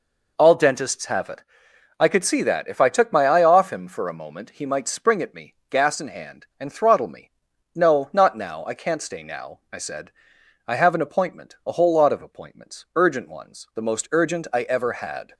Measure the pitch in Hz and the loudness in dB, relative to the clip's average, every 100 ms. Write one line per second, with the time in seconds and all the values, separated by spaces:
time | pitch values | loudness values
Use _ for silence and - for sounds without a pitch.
0 | _ _ _ - 160 175 147 127 131 - | _ _ _ 4 6 6 4 2 -6 -8
1 | - 104 - - _ _ _ _ _ _ | -4 -6 -6 -14 _ _ _ _ _ _
2 | 160 196 - 294 131 82 - - 131 - | 2 2 0 -2 0 -2 -6 2 2 4
3 | 233 156 139 170 165 180 180 98 90 - | 2 2 4 4 6 6 4 -8 -12 -8
4 | 90 82 78 78 117 _ 139 139 - - | -8 -8 -14 -14 -18 _ -4 -4 -4 -2
5 | 226 214 123 85 78 _ _ 131 147 - | 0 0 -4 -10 -20 _ _ 0 0 -2
6 | 139 90 76 - - _ 139 - 226 208 | -12 -12 -16 -18 -20 _ -14 -2 2 2
7 | 110 64 _ _ _ _ _ 160 170 147 | 0 -10 _ _ _ _ _ 0 2 2
8 | 135 151 190 110 92 80 82 123 175 160 | 0 2 2 0 -10 -10 -10 -8 -6 -6
9 | - 87 78 73 67 87 _ 92 - 76 | -8 -12 -12 -14 -14 -20 _ -14 -12 -12
10 | - _ _ _ _ _ - 123 175 165 | -16 _ _ _ _ _ -8 2 2 2
11 | 147 - 180 80 67 - - - 175 160 | -2 -2 -2 -6 -20 -12 -8 0 2 4
12 | 143 110 - - - - - - _ 160 | 4 2 -8 -20 -20 -20 -20 -20 _ 0
13 | 180 131 104 78 50 - - - 113 110 | 0 0 -12 -18 -18 -20 -14 -8 -4 -6
14 | - 160 160 170 156 123 120 127 120 - | -2 -2 0 -4 -4 -6 -2 -4 -4 -6
15 | 90 69 52 | -10 -10 -12